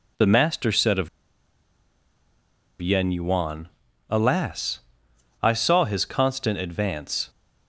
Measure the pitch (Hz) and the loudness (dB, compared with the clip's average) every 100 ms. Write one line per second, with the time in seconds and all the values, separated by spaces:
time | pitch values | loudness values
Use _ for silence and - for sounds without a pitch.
0 | _ _ 101 113 156 - 113 104 113 95 | _ _ 4 6 4 0 -2 0 2 0
1 | 82 _ _ _ _ _ _ _ _ _ | -2 _ _ _ _ _ _ _ _ _
2 | _ _ _ _ _ _ _ - 90 95 | _ _ _ _ _ _ _ -6 0 2
3 | 92 87 85 92 80 78 82 _ _ _ | 2 -2 0 0 -2 -6 -12 _ _ _
4 | _ 110 113 170 120 - - - _ _ | _ 0 0 0 -4 -8 -10 -10 _ _
5 | _ _ _ _ 110 117 - 175 131 98 | _ _ _ _ 0 0 2 2 2 -2
6 | - - 135 131 - 95 90 85 104 76 | -4 0 0 0 -4 -4 -6 -4 -2 -4
7 | 71 - - _ _ _ | -8 -8 -8 _ _ _